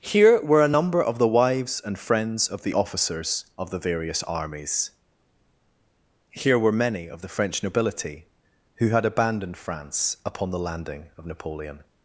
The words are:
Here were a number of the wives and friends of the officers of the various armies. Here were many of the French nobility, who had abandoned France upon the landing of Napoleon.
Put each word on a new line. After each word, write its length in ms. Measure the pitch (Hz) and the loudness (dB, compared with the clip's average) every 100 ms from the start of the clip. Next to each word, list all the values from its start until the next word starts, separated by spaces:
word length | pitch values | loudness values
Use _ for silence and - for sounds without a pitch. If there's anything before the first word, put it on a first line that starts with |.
Here 380 | - 208 214 233 | 2 6 8 6
were 220 | 147 151 | 4 6
a 120 | 147 | 6
number 300 | 147 180 175 | 4 2 2
of 140 | 131 117 | 0 2
the 100 | 117 | 4
wives 540 | 117 127 131 127 - | 6 4 2 -4 -8
and 160 | 104 95 | -6 -8
friends 480 | - 113 110 110 - | 0 0 2 -2 -4
of 140 | 98 | -2
the 120 | 101 | 0
officers 720 | 95 98 - - 80 82 - - - | 0 0 -2 -4 -4 -4 -6 -8 -10
of 140 | 90 | -8
the 80 | 92 | -4
various 440 | 90 82 82 80 | -2 -2 -4 -6
armies. 640 | - 82 78 76 73 - - _ _ _ _ _ _ _ _ _ _ _ _ _ _ | -6 -6 -6 -8 -6 -4 -6 _ _ _ _ _ _ _ _ _ _ _ _ _ _
Here 280 | - 139 123 | -2 2 4
were 260 | 110 110 | 4 2
many 240 | 120 98 82 | 0 -2 -10
of 140 | 85 | -12
the 80 | 92 | -8
French 340 | - 101 - | -2 -2 -2
nobility, 640 | 98 117 113 - 80 73 _ _ _ _ _ - | -2 0 -2 -4 -10 -12 _ _ _ _ _ -2
who 120 | 113 | 2
had 160 | 113 107 | 4 2
abandoned 500 | 107 113 107 92 87 | 2 0 -2 -6 -10
France 640 | - 80 73 - - - - | -10 -10 -8 -6 -6 -4 -8
upon 240 | - 92 | -6 -4
the 100 | 90 | -2
landing 520 | 87 82 76 73 78 - | -4 -6 -8 -10 -14 -16
of 80 | |
Napoleon. 640 | 82 80 80 76 76 73 _ _ | -14 -10 -10 -8 -10 -14 _ _